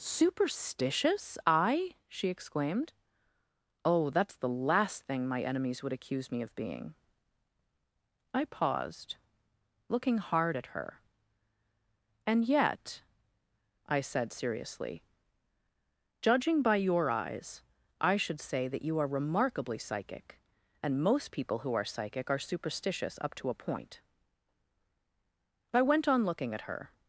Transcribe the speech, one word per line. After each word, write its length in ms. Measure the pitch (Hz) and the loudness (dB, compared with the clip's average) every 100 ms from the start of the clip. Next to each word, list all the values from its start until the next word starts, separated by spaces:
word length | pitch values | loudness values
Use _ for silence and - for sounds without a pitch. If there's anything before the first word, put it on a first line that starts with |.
"Superstitious? 1400 | - - 339 - 381 - - - 131 - - 403 - - | -6 4 4 4 0 0 -8 -4 -2 2 2 2 -4 0
I?" 480 | - 160 190 302 370 - _ | 4 6 4 2 -2 -8 _
she 220 | - 185 | -4 -4
exclaimed. 640 | 185 - 151 147 202 320 _ _ _ _ _ _ _ _ _ | -4 -6 -2 0 0 -4 _ _ _ _ _ _ _ _ _
"Oh, 240 | 165 170 147 | 2 4 4
that's 260 | 156 202 | 2 0
the 140 | - 127 | -2 -2
last 540 | 123 131 180 208 - | 0 4 4 2 -4
thing 240 | - 131 127 | -6 -4 -2
my 160 | 127 | -2
enemies 400 | 127 131 131 123 | -2 -2 -2 -4
would 100 | 139 | -6
accuse 380 | 131 - 135 127 | -6 -4 -6 -4
me 100 | 120 | -6
of 140 | 113 | -6
being!" 400 | - 110 62 - - _ _ _ _ _ _ _ _ _ _ _ _ _ | -6 -6 -6 -10 -16 _ _ _ _ _ _ _ _ _ _ _ _ _
I 120 | 247 | -4
paused, 720 | 302 - 151 69 69 - - - _ _ _ _ _ _ _ | -4 0 0 0 -4 -10 -16 -16 _ _ _ _ _ _ _
looking 280 | 240 262 233 | -2 2 0
hard 400 | - 165 165 139 | 2 2 2 -2
at 160 | - | -6
her. 300 | - - - _ _ _ _ _ _ _ _ _ _ _ _ - | -8 -8 -12 _ _ _ _ _ _ _ _ _ _ _ _ 0
"And 220 | 226 226 | 2 4
yet," 540 | 294 214 - - - _ _ _ _ _ _ _ _ - | 4 4 0 -12 -16 _ _ _ _ _ _ _ _ -2
I 120 | 143 | -2
said 320 | 135 139 117 | 0 -2 -2
seriously, 720 | - 123 113 - - 60 80 _ _ _ _ _ _ _ _ _ _ _ _ | -4 -4 -4 -8 -8 -8 -8 _ _ _ _ _ _ _ _ _ _ _ _
"judging 400 | 220 254 311 320 | 4 4 4 2
by 160 | 233 208 | 4 4
your 320 | 190 175 147 | 4 2 2
eyes, 520 | 113 80 101 - - _ _ _ _ | 0 -2 -8 -10 -18 _ _ _ _
I 160 | 170 202 | 2 2
should 240 | - 151 | 0 -6
say 300 | - 135 127 | -4 -2 -2
that 140 | 135 | -2
you 160 | 156 160 | -2 0
are 180 | 143 139 | 0 0
remarkably 600 | 147 175 254 - 127 110 | 0 2 0 -2 -4 -6
psychic, 600 | - 104 - - - - _ _ _ _ | -4 -6 -6 -14 -16 -20 _ _ _ _
and 220 | 147 135 | -2 2
most 260 | 170 285 - | 2 2 -2
people 300 | - 127 113 | -8 -4 -4
who 140 | 135 | 0
are 100 | 113 | -2
psychic 460 | 104 - 107 127 131 | -2 -4 -6 -6 -2
are 100 | 139 | -4
superstitious 800 | - 170 156 - 196 175 87 - | -2 -4 -4 -4 -4 -4 -6 -6
up 160 | 151 - | -8 -4
to 140 | 131 | -6
a 100 | - | -4
point." 400 | - 113 - - _ _ _ _ _ _ _ _ _ _ _ _ _ _ _ _ _ | -4 -6 -8 -20 _ _ _ _ _ _ _ _ _ _ _ _ _ _ _ _ _
I 80 | 240 | 2
went 260 | 262 302 302 | 4 4 4
on 160 | 262 | 2
looking 300 | 202 165 123 | 2 0 -4
at 180 | 107 - | -4 -6
her 200 | - - _ | -10 -10 _